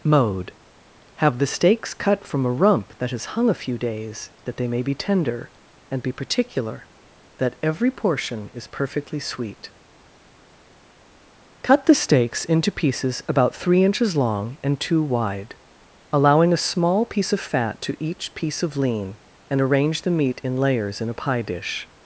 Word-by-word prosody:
Mode. 120 - +2 0.6
Have 150 -5 +3
the 140 - +2
steaks 185 - +2
cut 200 0 0
from 140 -2 -2
a 125 - +1
rump 195 +11 +3
that 125 0 -4
has 120 - -6
hung 235 0 +3
a - - -4
few 125 -2 -4
days, 110 -2 -6
that 125 - -7
they 125 - -2
may 120 0 -1
be 140 +2 -2
tender, 145 - -1 0.4
and 135 -1 -3
be 130 - -3
particular 135 - -3 0.5
that 125 -2 -1
every 155 +12 +1
portion 135 - -3
is 120 -2 -11
perfectly 145 +2 -5
sweet. 120 -6 -7 1.9
Cut 270 +1 +5
the 315 - +9
steaks 135 - +2
into 165 +4 +2
pieces 130 -6 -1
about 125 -3 +3
three 180 +1 +4
inches 200 0 +2
long 115 -2 -1
and 140 0 0
two 160 -2 +1
wide, 115 -7 -3 0.6
allowing 145 +3 +6
a 170 - +2
small 180 +5 +2
piece 200 -5 -2
of 205 - +1
fat 115 - -2
to - - -4
each 160 +3 -5
piece 155 +1 -4
of 155 -5 -3
lean, 110 -7 -2 0.3
and 135 -1 +2
arrange 140 +4 +2
the 180 - -1
meat 145 -7 0
in 130 -1 -2
layers 120 -7 0
in 115 0 -3
a 120 - -6
pie 125 -2 -2
dish. 90 -4 -5
140 Hz, 165 wpm, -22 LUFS, 120-170 Hz, 1.9 s, the